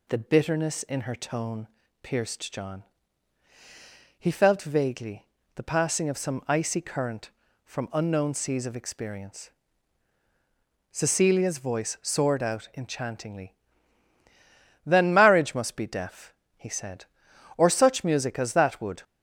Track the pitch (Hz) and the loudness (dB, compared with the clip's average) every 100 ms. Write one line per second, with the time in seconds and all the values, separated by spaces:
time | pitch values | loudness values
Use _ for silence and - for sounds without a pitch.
0 | _ 120 110 156 147 156 156 - - 135 | _ -6 4 2 4 -2 -2 -6 -6 -6
1 | 127 117 - 120 113 110 110 _ _ _ | -6 -10 -8 -6 -6 -8 -12 _ _ _
2 | - 131 110 - - - 98 95 - _ | -6 -4 -4 -8 -10 -10 -10 -12 -18 _
3 | _ _ _ _ _ _ - - - - | _ _ _ _ _ _ -20 -20 -20 -20
4 | _ _ 175 - 196 196 151 147 135 123 | _ _ -4 4 4 4 0 0 0 -4
5 | 113 101 _ _ _ - - 165 160 - | -10 -12 _ _ _ -16 -4 -2 0 -2
6 | 156 135 - 131 - 156 160 180 - - | -2 -4 -6 -6 0 0 0 -4 -4 -6
7 | 123 110 - _ _ _ _ - 123 156 | -6 -6 -14 _ _ _ _ -8 -4 -2
8 | 165 156 147 143 - 131 127 117 - - | 0 0 0 -4 -4 -4 -4 -8 -12 -10
9 | 110 101 98 - - _ _ _ _ _ | -10 -8 -12 -16 -20 _ _ _ _ _
10 | _ _ _ _ _ _ _ _ _ - | _ _ _ _ _ _ _ _ _ -4
11 | 151 - 185 185 185 147 131 117 107 - | -2 4 4 4 0 -2 -4 -4 -4 -8
12 | - - 143 139 117 110 - - 123 - | -4 0 0 0 -2 -6 -10 -14 -12 -8
13 | 120 110 110 101 95 _ _ _ _ _ | -8 -8 -12 -12 -14 _ _ _ _ _
14 | _ _ _ _ _ _ _ _ 147 180 | _ _ _ _ _ _ _ _ 2 4
15 | 175 180 214 185 139 127 113 - 107 98 | 6 8 8 8 4 -4 -6 -6 -6 -6
16 | 90 - - _ _ _ 120 - 101 92 | -8 -12 -20 _ _ _ -10 -8 -8 -14
17 | - _ _ - - - 170 - 262 262 | -20 _ _ -20 -20 4 4 6 4 4
18 | 170 147 127 - 123 170 143 - 104 90 | 0 2 0 -4 0 4 2 0 -8 -8
19 | - _ | -14 _